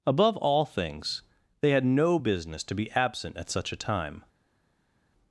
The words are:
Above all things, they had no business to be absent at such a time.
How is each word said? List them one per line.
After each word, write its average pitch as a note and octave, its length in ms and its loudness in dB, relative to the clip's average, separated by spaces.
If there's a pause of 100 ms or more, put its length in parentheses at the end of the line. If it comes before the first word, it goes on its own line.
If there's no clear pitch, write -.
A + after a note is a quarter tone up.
Above G3 300 4
all C#3+ 280 2
things, D#2 560 -6 (400)
they D3 100 4
had C3+ 140 2
no D3+ 320 4
business F2 480 -2
to - 120 -6
be G#2+ 160 -4
absent A#2 460 -2
at E2+ 120 -10
such - 240 -4
a F2 40 -10
time. E2 460 -4 (1080)